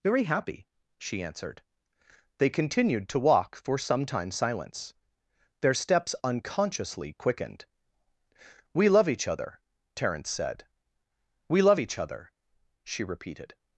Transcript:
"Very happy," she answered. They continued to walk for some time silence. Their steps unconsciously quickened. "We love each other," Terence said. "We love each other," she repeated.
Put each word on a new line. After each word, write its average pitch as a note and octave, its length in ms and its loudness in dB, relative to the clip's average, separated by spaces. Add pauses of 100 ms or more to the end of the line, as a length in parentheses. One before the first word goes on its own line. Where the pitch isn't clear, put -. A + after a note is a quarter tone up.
"Very A#3+ 200 2
happy," C#3 420 -4 (320)
she - 240 -6
answered. E2 400 -8 (760)
They C#3 100 4
continued D3+ 600 0
to C#3 100 -2
walk B2 360 4
for C3+ 220 -4
some C3+ 300 0
time F#2+ 240 -4
silence. A2+ 640 -4 (680)
Their C3 140 4
steps - 480 0
unconsciously A#2+ 880 -4
quickened. - 520 -4 (1080)
"We G3+ 160 6
love G3 180 6
each B2 200 -2
other," - 320 -6 (340)
Terence E2+ 360 -4
said. C2+ 360 -6 (880)
"We F3 120 4
love G3 180 6
each - 180 -6
other," D2+ 320 -8 (540)
she - 180 -8
repeated. E2+ 520 -10 (220)